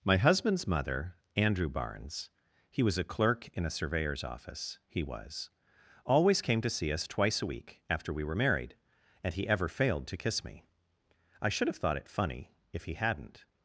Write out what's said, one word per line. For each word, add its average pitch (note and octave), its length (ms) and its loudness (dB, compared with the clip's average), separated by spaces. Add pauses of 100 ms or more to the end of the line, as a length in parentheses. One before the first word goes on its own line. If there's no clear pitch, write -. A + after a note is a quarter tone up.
My F#2+ 140 6
husband's F3 480 4
mother, C#2+ 480 0 (220)
Andrew G2+ 340 4
Barnes, A#1 640 -8 (400)
he - 100 0
was G2+ 160 4
a F2 60 0
clerk A2+ 500 0
in E2 140 0
a - 20 0
surveyor's D#2 540 -2
office, - 640 -10
he - 160 -4
was, A#1+ 480 -8 (560)
always E3+ 340 4
came A2+ 220 2
to A#2+ 80 -2
see D2+ 220 -2
us - 160 -2
twice G#2+ 340 0
a G2 60 -2
week - 440 -8
after E2 220 -2
we D2+ 100 -4
were D2+ 140 -2
married, F#2+ 400 0 (480)
and F2+ 100 -2
he F#2+ 140 -2
ever F2+ 220 2
failed F2 380 0
to F#2+ 100 -8
kiss - 260 -2
me. - 220 -16 (760)
I A2 60 0
should B3 200 0
have - 100 -4
thought D#2 180 0
it - 140 -8
funny D#2+ 420 -4 (220)
if E2+ 100 -6
he E2 120 -6
hadn't." D#2 500 -4 (180)